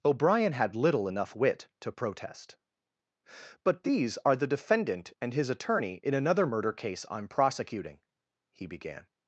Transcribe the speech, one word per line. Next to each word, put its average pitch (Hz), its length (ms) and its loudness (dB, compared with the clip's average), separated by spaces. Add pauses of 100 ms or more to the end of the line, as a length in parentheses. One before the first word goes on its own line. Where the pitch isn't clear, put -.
O'Brien 160 500 4
had 110 220 0
little 123 320 2
enough 95 300 -2
wit 123 320 0 (120)
to 113 120 -6
protest. - 640 -8 (1080)
"But - 200 2
these 175 400 2
are 139 100 6
the 135 120 0
defendant 139 760 -2
and 123 140 -4
his 135 160 0
attorney 123 520 -4
in 139 120 0
another 170 320 2
murder 110 280 0
case 95 380 -8
I'm 104 160 -8
prosecuting," 110 760 -2 (500)
he - 160 -12
began. 80 420 -12 (180)